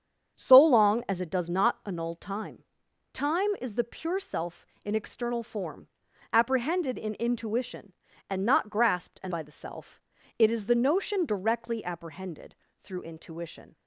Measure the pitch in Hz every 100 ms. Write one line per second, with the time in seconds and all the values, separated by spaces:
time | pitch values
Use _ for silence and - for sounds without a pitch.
0 | _ _ _ - - 262 320 240 208 220
1 | - 180 175 180 170 180 214 - - 170
2 | 165 170 - 202 180 123 _ _ _ _
3 | _ - 285 339 415 403 247 208 233 -
4 | 320 381 - 175 175 - _ _ - 208
5 | - - 240 240 226 214 170 131 - _
6 | _ _ - 226 233 262 240 370 285 214
7 | 214 214 240 240 220 226 247 147 - _
8 | _ _ _ 190 202 294 208 208 233 180
9 | - - 180 170 151 - - - - -
10 | _ _ _ _ 220 226 202 240 262 370
11 | - 403 330 202 196 233 - 233 - 170
12 | 165 151 190 151 71 _ _ _ - 185
13 | 170 160 - 160 170 - 82 _